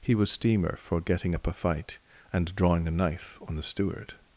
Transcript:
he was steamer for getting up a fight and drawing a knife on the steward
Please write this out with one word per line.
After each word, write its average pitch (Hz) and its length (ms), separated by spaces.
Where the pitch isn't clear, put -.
he 120 120
was 104 160
steamer 104 460
for - 220
getting 87 360
up 85 160
a 85 60
fight - 440
and 87 220
drawing 87 320
a 82 60
knife 82 560
on 80 80
the 76 80
steward - 500